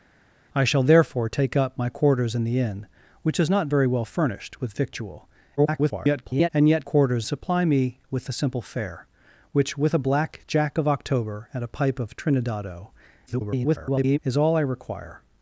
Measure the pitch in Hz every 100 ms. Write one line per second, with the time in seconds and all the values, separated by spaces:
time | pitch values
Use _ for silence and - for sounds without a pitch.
0 | _ _ _ _ _ 139 127 147 127 165
1 | 151 127 113 - 135 143 131 - 120 -
2 | 147 127 120 117 117 127 120 101 104 _
3 | _ _ 156 151 160 196 151 143 131 123
4 | 113 - 147 98 - - 120 - 131 -
5 | 104 76 - _ _ - 147 156 147 95
6 | 139 143 - 135 170 156 151 156 - 151
7 | 135 120 110 135 - 180 175 139 127 -
8 | _ 131 - - 139 123 - 127 98 82
9 | - _ _ _ _ 143 139 - 151 156
10 | 131 139 156 - - 156 147 - 147 143
11 | - 131 107 104 113 127 120 - 139 131
12 | 113 - 160 135 120 107 98 87 98 -
13 | - _ _ 123 104 131 131 156 - 135
14 | 131 143 135 127 156 165 139 127 - 92
15 | 82 - _ _